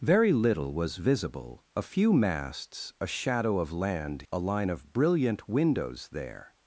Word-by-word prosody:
Very 200 Hz, +5 st, +6 dB
little 110 Hz, -, +2 dB
was 85 Hz, +1 st, -3 dB
visible, 65 Hz, -, -2 dB
a -, -, -1 dB
few 205 Hz, +4 st, +3 dB
masts, 80 Hz, -, 0 dB
a -, -, -2 dB
shadow 115 Hz, -6 st, 0 dB
of 80 Hz, -3 st, -3 dB
land 80 Hz, -6 st, -4 dB
a 90 Hz, -, -2 dB
line 100 Hz, +2 st, -1 dB
of 90 Hz, -2 st, -6 dB
brilliant 130 Hz, -, +2 dB
windows 125 Hz, -, 0 dB
there. -, -, -10 dB
100 Hz, 155 wpm, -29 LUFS, 80-135 Hz, -, Very